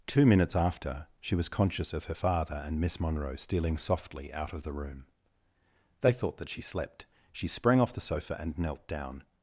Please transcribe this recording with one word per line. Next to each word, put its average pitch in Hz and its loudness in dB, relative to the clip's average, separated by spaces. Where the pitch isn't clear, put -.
Two 139 6
minutes 95 8
after, 80 0
she - -2
was 85 0
conscious 92 0
of 78 -6
her 80 -6
father 82 0
and 76 -4
Miss 85 0
Monro 73 -2
stealing 82 -2
softly 73 -4
out 76 -6
of 80 -10
the 73 -8
room. 69 -10
They 123 6
thought 90 -4
that 76 -10
she - -10
slept. - -8
She - -6
sprang 127 4
off 120 2
the - -8
sofa 80 -6
and 80 -6
knelt 80 -4
down. 69 -8